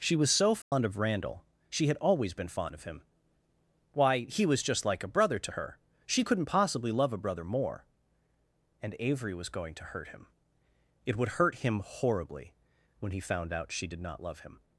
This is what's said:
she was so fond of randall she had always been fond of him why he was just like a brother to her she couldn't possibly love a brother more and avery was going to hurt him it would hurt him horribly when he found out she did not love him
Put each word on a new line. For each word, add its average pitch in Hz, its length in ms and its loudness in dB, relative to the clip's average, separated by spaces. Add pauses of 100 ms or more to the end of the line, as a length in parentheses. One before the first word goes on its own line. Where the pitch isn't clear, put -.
she 170 120 2
was 151 160 4
so 214 240 6
fond 135 280 0
of 101 140 0
randall 104 480 -2 (240)
she - 160 2
had 147 120 2
always 143 360 2
been 90 140 -6
fond 82 260 -4
of 76 120 -16
him 78 180 -10 (920)
why 135 260 4
he 196 260 0
was 143 180 4
just - 220 0
like 101 180 0
a 95 40 -6
brother 175 300 2
to - 140 -6
her - 300 -8 (260)
she - 180 2
couldn't 185 220 2
possibly 139 460 2
love 127 200 2
a 107 60 -4
brother 90 260 -4
more 101 420 -4 (960)
and 104 160 -6
avery 120 340 -2
was 90 160 -8
going 85 240 -6
to - 100 -14
hurt 87 260 -10
him - 180 -18 (800)
it 117 100 0
would 120 220 -2
hurt 175 260 2
him 110 140 4
horribly 85 760 -2 (480)
when 101 100 -4
he 95 80 -4
found 87 320 -4
out 82 220 -4
she - 140 -6
did 85 120 -8
not 85 240 -8
love 85 180 -10
him - 200 -18 (160)